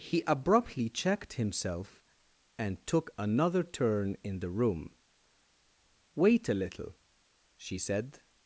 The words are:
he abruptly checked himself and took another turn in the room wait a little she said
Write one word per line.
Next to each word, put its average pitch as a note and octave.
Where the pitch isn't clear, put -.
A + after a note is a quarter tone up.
he -
abruptly D3+
checked -
himself G2
and G2+
took D#3+
another D#3
turn G#2
in F#2+
the F2+
room G2
wait A3+
a A#2
little F#2
she -
said G#2+